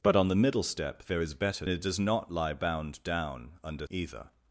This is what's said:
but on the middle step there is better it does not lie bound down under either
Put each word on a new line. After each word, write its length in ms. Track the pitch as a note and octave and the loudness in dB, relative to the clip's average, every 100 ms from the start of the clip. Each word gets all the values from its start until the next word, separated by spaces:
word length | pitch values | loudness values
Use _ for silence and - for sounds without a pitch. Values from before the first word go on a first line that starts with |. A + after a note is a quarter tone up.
but 120 | G#2 | 6
on 140 | G2 F#2 | 6 6
the 60 | |
middle 280 | F#2 C3+ B2+ | 6 4 4
step 400 | F2+ - D2 - | -2 -2 -4 -6
there 180 | - F2 | -2 0
is 140 | D#2+ | 0
better 320 | C#2+ G2+ - D#2+ | 0 -2 -2 -2
it 140 | F2+ | -2
does 160 | F#2+ F2+ | -2 0
not 320 | G2+ A2 - | 0 0 -2
lie 240 | E2+ D#2 | -2 -2
bound 480 | D2 E2+ D#2+ D#2 - | 0 -2 -2 -4 -8
down 560 | - E2+ D2+ B1+ A#1+ E2 | -4 -2 -4 -8 -14 -14
under 240 | D#2+ D2 D2 | -10 -8 -6
either 400 | F#2 D#2 A1+ - _ _ | -6 -6 -8 -16 _ _